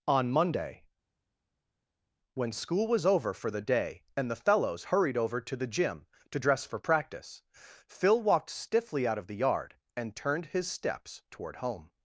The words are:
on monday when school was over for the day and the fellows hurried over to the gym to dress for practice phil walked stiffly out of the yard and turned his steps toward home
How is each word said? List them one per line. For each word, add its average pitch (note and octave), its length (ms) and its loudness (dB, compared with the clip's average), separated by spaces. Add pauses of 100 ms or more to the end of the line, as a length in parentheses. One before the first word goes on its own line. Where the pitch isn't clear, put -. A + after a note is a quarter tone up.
on B2+ 240 4
monday B2+ 560 0 (1500)
when A#2+ 180 -2
school F#3+ 340 -2
was G#3+ 200 0
over D3 260 2
for A2+ 180 -4
the G2+ 120 -4
day G2+ 420 0 (140)
and C3 120 -2
the A#2 120 -6
fellows C3 420 2
hurried E3+ 360 2
over A#2 220 0
to B2 160 -6
the B2+ 120 -4
gym G#2 400 -2 (240)
to D3 80 -4
dress C3+ 260 2
for A2 140 -8
practice - 640 -2 (100)
phil - 720 0
walked F#3+ 260 2
stiffly D#3 560 -2
out A2 140 0
of F#2+ 80 -12
the G#2 100 -8
yard G#2 400 0 (180)
and A2+ 200 -6
turned D3+ 320 -4
his F3+ 240 -4
steps - 580 -8
toward - 280 -10
home G2 340 -8 (140)